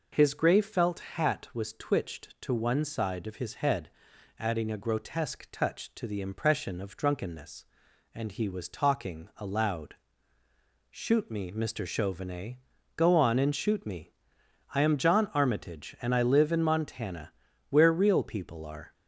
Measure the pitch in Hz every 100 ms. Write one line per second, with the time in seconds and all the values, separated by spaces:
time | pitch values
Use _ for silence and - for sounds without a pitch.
0 | _ - 147 - 165 196 208 - 175 170
1 | - - 151 107 - 117 110 - - 180
2 | - - - - - 120 117 135 151 -
3 | 98 92 101 - 120 - 147 95 78 _
4 | _ - _ _ 113 113 110 107 117 110
5 | - 165 156 - - - 120 - - -
6 | 110 101 95 98 156 147 - 90 95 -
7 | 147 143 92 78 73 - _ _ _ _
8 | _ 120 110 95 104 92 - - 143 135
9 | 98 80 87 - 98 104 110 85 76 -
10 | _ _ _ _ _ _ _ _ _ -
11 | - 226 - 107 92 104 113 - 90 -
12 | 101 90 92 90 104 127 _ _ _ -
13 | 165 180 123 120 139 147 - 214 110 90
14 | 82 _ _ _ _ _ _ 139 156 147
15 | 165 196 - 147 135 104 - 80 - -
16 | 120 123 120 139 151 165 160 160 151 -
17 | 107 85 76 _ _ _ _ 143 165 165
18 | 202 175 - 104 87 80 78 78 76 _